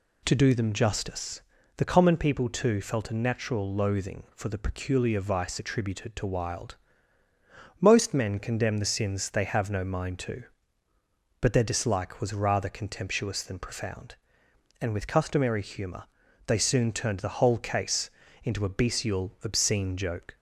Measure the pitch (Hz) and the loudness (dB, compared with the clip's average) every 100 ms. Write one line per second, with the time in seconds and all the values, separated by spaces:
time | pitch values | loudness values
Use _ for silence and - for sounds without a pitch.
0 | _ _ - 127 135 120 113 104 113 - | _ _ 0 6 6 6 0 2 2 2
1 | - - - - _ _ _ - - 180 | -6 -8 -10 -12 _ _ _ -4 4 8
2 | 175 165 156 135 120 - 127 101 - 113 | 8 6 2 0 -2 0 0 0 -2 -4
3 | - 110 123 120 - 117 98 101 101 101 | -2 -2 -2 -2 -4 -4 -2 0 2 0
4 | 92 82 - - - 104 - - - 135 | -2 -12 -16 -10 -6 -4 -4 -6 0 2
5 | 123 104 95 92 90 - - - 98 92 | 2 0 0 -2 -2 -8 -6 -4 -4 -6
6 | - - 101 92 87 90 113 - _ _ | -10 -6 -4 -4 -4 -8 -12 -18 _ _
7 | _ _ _ _ _ - - _ 196 233 | _ _ _ _ _ -20 -20 _ 8 8
8 | - 143 107 101 - 113 110 107 104 - | 6 0 0 -2 -2 0 2 2 -2 -2
9 | 104 98 - 110 98 113 98 98 92 92 | -2 -2 -2 -2 0 0 0 -2 -2 -4
10 | 90 90 - - 120 _ _ _ _ _ | -4 -6 -8 -10 -12 _ _ _ _ _
11 | _ _ _ _ 127 123 110 107 120 95 | _ _ _ _ 2 4 2 0 0 0
12 | 90 - 101 104 104 101 95 - 101 - | -2 -8 -6 0 2 2 0 -8 -10 -8
13 | 98 - 101 - - 95 - - - - | -6 -4 -4 -6 -8 -10 -10 -8 -10 -10
14 | - - _ _ _ _ _ _ 120 104 | -16 -20 _ _ _ _ _ _ -4 -4
15 | - 160 - 147 127 110 98 - 95 - | 0 0 2 0 2 -2 -6 -10 -10 -10
16 | - _ _ _ - 110 - 131 117 - | -18 _ _ _ -2 0 2 2 2 0
17 | 117 98 98 - 123 117 - 107 95 - | -4 -2 -6 2 4 4 -2 -4 -2 -4
18 | - _ - - - 101 101 - 120 - | -6 _ -20 -8 -4 -2 -2 0 0 2
19 | 113 95 95 - 107 - - 104 95 92 | -2 -2 -4 -8 -6 -2 0 0 0 -2
20 | 95 87 - - | -4 -6 -12 -20